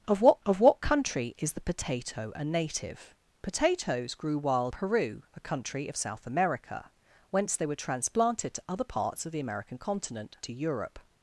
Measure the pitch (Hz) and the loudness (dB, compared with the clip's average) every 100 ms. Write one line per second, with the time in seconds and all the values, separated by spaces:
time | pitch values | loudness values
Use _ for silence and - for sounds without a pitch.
0 | - 202 240 - - 190 247 - - 294 | 2 8 8 8 2 8 8 8 2 2
1 | 269 143 120 - 151 - - 175 - 127 | 2 -2 -4 -4 -4 -4 -4 -4 -2 -4
2 | - - 110 - 151 165 156 - 90 - | -4 -8 -8 -4 -2 0 -2 -6 -8 -12
3 | - _ _ _ - - 320 359 - 123 | -18 _ _ _ -8 2 2 2 0 -2
4 | 120 - 156 147 143 127 123 - 190 226 | -2 -6 -2 0 2 2 2 -4 0 0
5 | 131 104 - - - 147 113 135 147 - | 0 -6 -14 -18 -6 -6 -4 -6 -6 -6
6 | 107 110 123 139 185 131 - - - _ | -6 -6 -4 0 0 0 -6 -12 -12 _
7 | _ _ _ 190 202 - 156 147 - 131 | _ _ _ -2 0 -2 -2 -2 -4 -4
8 | - 226 233 233 135 - - 190 254 - | -2 2 2 0 -6 -8 -8 -6 -2 0
9 | 104 - 165 160 131 104 - 127 - 202 | -2 -2 -6 -4 -4 -6 -6 -8 -4 -4
10 | - 113 107 - - 120 160 127 90 - | -4 -8 -10 -12 -12 -4 -2 -2 -4 -10
11 | - _ | -20 _